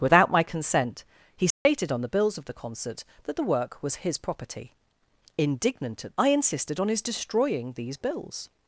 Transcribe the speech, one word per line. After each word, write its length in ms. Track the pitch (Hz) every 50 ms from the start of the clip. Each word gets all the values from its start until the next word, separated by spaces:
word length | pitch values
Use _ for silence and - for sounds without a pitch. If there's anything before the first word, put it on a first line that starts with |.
Without 300 | 127 135 160 175 190 -
my 100 | - 170
consent, 640 | 165 - - 160 147 - - 151 127 120 - - - _ _ _ _ _ _
he 80 | - 180
stated 460 | 170 - _ _ 294 294 - 190 143
on 100 | 135 120
the 80 | 123 120
bills 300 | - 196 214 214 202 -
of 60 | 139
the 120 | - 120
concert 460 | - - 120 113 - - 123 113 - - _ _ - _
that 100 | - 294
the 80 | - 302
work 340 | 214 147 123 123 - - - -
was 200 | 143 - - -
his 140 | 180 147
property. 560 | - - - 156 - 120 - - 113 117 - _ _ _ _ _ _ _ _ _ _ _ - _
Indignant 680 | - 151 143 143 123 - 254 262 - 143 117 110 - -
at 120 | 101 _ -
I 100 | 226 277
insisted 500 | 285 285 285 - - 135 - - 151 170
on 100 | 196 214
his 120 | 226 220
destroying 720 | - 240 226 - - - - 220 262 294 196 127 117 127 127
these 240 | - 117 123 135
bills. 520 | - - - - - - - - - - - _ _ _